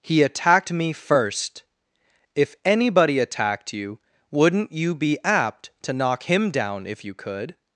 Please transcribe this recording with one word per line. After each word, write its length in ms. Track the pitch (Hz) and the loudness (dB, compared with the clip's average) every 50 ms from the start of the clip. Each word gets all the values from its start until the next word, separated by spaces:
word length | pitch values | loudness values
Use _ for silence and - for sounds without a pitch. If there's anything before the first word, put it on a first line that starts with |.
"He 220 | _ - 165 151 143 | _ 2 4 4 4
attacked 480 | 135 _ - - 175 175 190 - - | 2 _ 0 4 4 4 4 4 -2
me 220 | 170 170 165 165 156 | -4 -4 -4 -4 -6
first. 680 | - - - 147 139 113 101 - - - - _ - _ _ _ _ _ _ _ _ _ _ _ _ _ _ _ | -8 0 2 2 2 2 0 -4 -6 -8 -10 _ -18 _ _ _ _ _ _ _ _ _ _ _ _ _ _ _
If 200 | 147 143 - - _ _ | -2 -2 -2 -2 _ _
anybody 540 | 185 208 226 240 247 180 185 165 151 139 131 | 0 2 2 0 2 4 4 4 4 2 0
attacked 540 | 120 - - - 110 104 104 - _ - - | -2 -2 -2 -4 -2 -2 -2 -4 _ -12 -10
you, 260 | 104 101 101 107 - _ _ _ _ _ _ | -8 -8 -8 -10 -14 _ _ _ _ _ _
wouldn't 400 | - 147 151 170 170 202 214 - | 0 2 4 4 4 0 -4 -4
you 240 | 160 156 165 170 170 | -6 -4 -4 -4 -2
be 240 | 143 151 151 151 - - | -2 -2 -2 -2 -2 -2
apt 460 | 185 214 180 123 107 - _ - - _ _ - | 0 0 0 0 -2 -6 _ -20 -20 _ _ -8
to 100 | - 131 | -6 -4
knock 300 | 131 135 127 127 - - | -2 -2 -2 -2 -4 -2
him 280 | - 175 196 220 208 | 0 0 0 0 -2
down 360 | 143 135 107 101 101 98 95 | -2 -4 -4 -4 -8 -8 -10
if 180 | 98 107 - - | -10 -12 -12 -12
you 80 | 101 98 | -16 -16
could?" 420 | - - 107 98 98 110 143 - _ _ _ _ | -12 -12 -10 -8 -8 -10 -12 -14 _ _ _ _